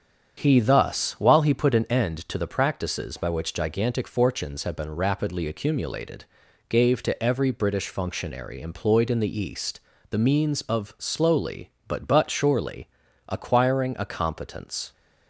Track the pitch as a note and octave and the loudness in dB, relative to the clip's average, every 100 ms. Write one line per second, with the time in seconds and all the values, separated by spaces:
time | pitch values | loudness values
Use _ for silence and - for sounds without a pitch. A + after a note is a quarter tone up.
0 | _ _ _ - D3 B2+ A2 C#3 D#2+ - | _ _ _ -2 4 4 6 4 4 -2
1 | - - A2 D3+ D3+ C3 C#3+ A2+ - B2+ | -6 2 6 6 4 2 2 2 2 0
2 | F#2 D#2+ - F2+ E2+ - C#3 - E2 - | 0 -4 -6 -4 -4 0 0 0 -6 -6
3 | A1 - E2+ E2+ D#2+ - E2 F#2+ A2+ B2+ | -8 -4 -2 -2 -4 -4 -4 -2 -2 -2
4 | - - B2 - D2 C#2+ F2+ E2 D2+ D#2 | -4 0 0 0 -8 -6 -6 -4 -6 -2
5 | F#2+ F#2+ F#2 F2 D2+ - D3 D3+ D2+ G#1+ | 0 0 -2 -2 -4 -2 -2 -2 -4 -6
6 | A1 - - _ _ _ _ A#2 B2 B2 | -8 -14 -16 _ _ _ _ 4 4 2
7 | - - A#2 B2 C3+ B2 G2+ G2 - - | 0 0 0 2 0 2 0 0 -4 -4
8 | F2+ - D#2+ B1+ A1 B1+ D#2+ - G#2+ A2+ | -4 -4 -8 -8 -10 -8 -10 -2 4 4
9 | A#2 A#2 G#2+ G#2+ F2 - - - _ _ | 4 0 0 -2 -6 -6 -10 -10 _ _
10 | _ G#2+ A#2+ D3 D3+ C#3+ - A2+ G#2 - | _ 2 4 4 2 -2 -2 -4 -4 -10
11 | - - E3 D#3 D2 - - _ _ - | -8 0 2 2 0 -8 -14 _ _ -6
12 | - C#3 - - D3 B2+ D#2 - - _ | 2 2 2 0 2 0 -2 -8 -16 _
13 | _ _ - A2 - B2 B2+ C3+ C3 - | _ _ -8 -8 2 2 4 0 -2 -4
14 | G2 - E2 D#2 - - G1+ - - _ | -6 -2 -2 -2 -10 -12 -10 -12 -12 _
15 | _ _ | _ _